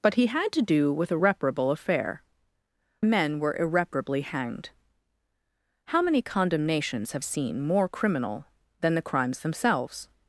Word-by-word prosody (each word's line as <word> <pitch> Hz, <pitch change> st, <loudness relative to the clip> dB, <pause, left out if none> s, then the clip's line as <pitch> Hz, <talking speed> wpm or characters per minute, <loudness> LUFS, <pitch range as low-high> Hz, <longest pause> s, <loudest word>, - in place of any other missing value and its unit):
But 215 Hz, 0 st, +4 dB
he 245 Hz, 0 st, +5 dB
had 335 Hz, -, -1 dB
to 315 Hz, -, +2 dB
do 150 Hz, -, +3 dB
with 170 Hz, +5 st, -2 dB
a 170 Hz, -, +2 dB
reparable 150 Hz, -8 st, +2 dB
affair; 155 Hz, -, -2 dB, 0.8 s
men 160 Hz, -9 st, +3 dB
were 150 Hz, 0 st, -1 dB
irreparably 165 Hz, -5 st, 0 dB
hanged. 130 Hz, -4 st, -6 dB, 1.2 s
How 335 Hz, +1 st, +3 dB
many 315 Hz, -8 st, +3 dB
condemnations 160 Hz, -, -1 dB
have 145 Hz, -1 st, -5 dB
seen 145 Hz, -1 st, -3 dB
more 185 Hz, +7 st, +2 dB
criminal 140 Hz, -, -2 dB, 0.3 s
than 165 Hz, 0 st, +2 dB
the 165 Hz, -1 st, -2 dB
crimes 130 Hz, -2 st, -1 dB
themselves? 160 Hz, +10 st, -1 dB
160 Hz, 140 wpm, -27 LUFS, 145-200 Hz, 1.2 s, he